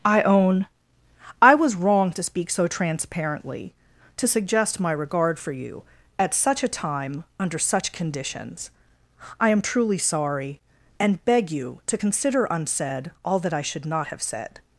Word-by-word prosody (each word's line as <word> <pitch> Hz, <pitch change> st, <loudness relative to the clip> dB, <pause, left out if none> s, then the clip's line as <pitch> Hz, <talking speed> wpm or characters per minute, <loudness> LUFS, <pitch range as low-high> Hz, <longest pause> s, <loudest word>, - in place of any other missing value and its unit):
I 210 Hz, 0 st, +5 dB
own 190 Hz, -1 st, +4 dB, 0.7 s
I 270 Hz, -, +12 dB
was 300 Hz, -7 st, +2 dB
wrong 195 Hz, 0 st, +3 dB
to 185 Hz, -, -6 dB
speak 175 Hz, 0 st, -4 dB
so 180 Hz, -3 st, +2 dB
transparently, 160 Hz, -3 st, -5 dB, 0.4 s
to 250 Hz, -, 0 dB
suggest 220 Hz, -2 st, +1 dB
my 170 Hz, -3 st, 0 dB
regard 165 Hz, +2 st, -1 dB
for 155 Hz, -, -7 dB
you, 130 Hz, -1 st, -11 dB, 0.4 s
at 190 Hz, -1 st, +2 dB
such 275 Hz, 0 st, +2 dB
a -, -, +3 dB
time, 145 Hz, -, -5 dB, 0.2 s
under 180 Hz, -4 st, -3 dB
such 195 Hz, +4 st, +1 dB
conditions. 150 Hz, -6 st, -7 dB, 0.7 s
I 225 Hz, -, +4 dB
am 210 Hz, -1 st, +4 dB
truly 225 Hz, -3 st, 0 dB
sorry, 145 Hz, -3 st, -2 dB, 0.4 s
and 200 Hz, -3 st, +1 dB
beg 240 Hz, -6 st, +3 dB
you 130 Hz, -5 st, -7 dB
to 225 Hz, -, 0 dB
consider 220 Hz, +5 st, +1 dB
unsaid 150 Hz, -2 st, -3 dB
all 190 Hz, -, 0 dB
that 180 Hz, -2 st, -3 dB
I 150 Hz, -, -1 dB
should 145 Hz, +2 st, -6 dB
not 155 Hz, -1 st, -3 dB
have -, -, -9 dB
said.... -, -, -6 dB
180 Hz, 160 wpm, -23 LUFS, 155-210 Hz, 0.7 s, I